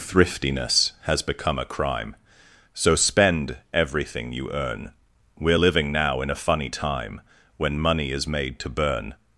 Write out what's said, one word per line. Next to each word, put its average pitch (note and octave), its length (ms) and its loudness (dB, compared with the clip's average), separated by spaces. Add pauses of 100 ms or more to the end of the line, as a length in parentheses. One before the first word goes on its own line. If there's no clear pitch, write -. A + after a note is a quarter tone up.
Thriftiness - 920 2 (100)
has D#2 180 0
become C#2+ 380 -2
a B1+ 60 -6
crime, A#1 500 -4 (580)
So E2 220 4
spend D#2+ 600 4 (160)
everything C2+ 600 -2
you B1+ 180 -6
earn; B1+ 400 -6 (480)
We're E2 180 4
living E2 380 2
now D2 280 0
in C#2 100 -4
a C#2+ 40 -2
funny D2+ 360 -2
time, B1 500 -6 (360)
When D2 220 -2
money D#2 340 2
is C#2 140 -4
made C#2+ 340 -4
to - 80 -8
burn." B1 460 -2 (240)